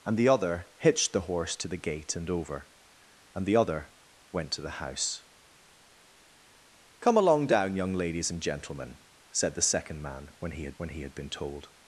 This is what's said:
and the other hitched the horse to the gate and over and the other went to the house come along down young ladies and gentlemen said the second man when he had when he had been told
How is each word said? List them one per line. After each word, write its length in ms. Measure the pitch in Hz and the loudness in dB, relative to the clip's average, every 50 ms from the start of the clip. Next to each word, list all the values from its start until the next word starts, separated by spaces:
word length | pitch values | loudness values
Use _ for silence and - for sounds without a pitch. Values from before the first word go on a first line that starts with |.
| - | -2
and 140 | 104 110 | 0 2
the 120 | 110 117 131 | 4 6 6
other 380 | 135 113 95 87 85 87 90 - - | 6 6 4 0 -2 -4 -6 -12 -14
hitched 360 | - - 165 151 - - - - | 4 4 4 6 6 0 0 0
the 140 | 101 85 | -2 0
horse 280 | 92 87 85 82 82 - | 0 -2 -2 -2 -2 -4
to 100 | - - | -6 -6
the 100 | 80 92 | -6 -6
gate 380 | 85 - 85 78 78 78 - - | -4 -4 -4 -6 -6 -6 -6 -6
and 140 | 85 82 85 | -4 -2 -2
over 400 | 90 87 80 73 71 69 - - - - - - - - - - - - - - - | -2 -2 -2 -4 -8 -10 -10 -14 -20 -20 -20 -20 -20 -20 -20 -20 -20 -20 -20 -10 -6
and 100 | 95 95 | -4 2
the 100 | 98 101 | 4 4
other 380 | 117 113 85 80 76 73 - - - - - - - - - | 4 4 4 0 -4 -6 -10 -18 -20 -20 -20 -20 -20 -18 -6
went 200 | - 90 78 71 - | -4 -4 -4 -4 -6
to 80 | - | -6
the 200 | 73 78 - - | -6 -8 -8 -6
house 440 | - 67 65 - - - - - - - - - - - - - - - - - - - - - - - - - - - - - - - - - - - - - - - - - | -8 -8 -4 -4 -4 -4 -4 -8 -12 -20 -20 -20 -20 -20 -20 -20 -20 -20 -20 -20 -20 -20 -20 -20 -20 -20 -20 -20 -20 -20 -20 -20 -20 -20 -20 -20 -20 -20 -20 -20 -20 -20 -20 2
come 160 | - 240 226 | 2 6 6
along 300 | 220 196 175 156 151 143 | 8 8 8 6 6 6
down 280 | 131 127 104 95 98 95 | 4 4 4 4 2 0
young 180 | 95 92 95 95 | 0 0 0 0
ladies 380 | 90 87 85 82 85 80 - | 0 0 0 -2 -2 -2 -2
and 100 | 87 85 | -4 -4
gentlemen 560 | - 82 73 71 - - 71 69 64 60 62 - - - - - - - | -4 -4 -4 -4 -8 -10 -10 -10 -10 -12 -14 -20 -20 -20 -20 -20 -20 -6
said 220 | - - - 82 73 | -2 0 0 0 0
the 140 | - - | 0 0
second 340 | - - 87 - - 82 76 | 2 2 0 -2 -4 -10 -8
man 320 | 73 71 67 65 71 73 - - | -8 -8 -10 -10 -14 -16 -12 -8
when 140 | 87 82 69 | -8 -6 -6
he 100 | 76 76 | -6 -8
had 140 | 69 69 | -10 -8
when 140 | - 85 80 | -8 -8 -8
he 100 | 69 78 | -6 -8
had 140 | 69 69 - | -10 -10 -10
been 160 | - 71 71 | -10 -8 -8
told 400 | - - - 71 71 71 - - - - - | -8 -8 -8 -8 -8 -10 -14 -16 -20 -20 -20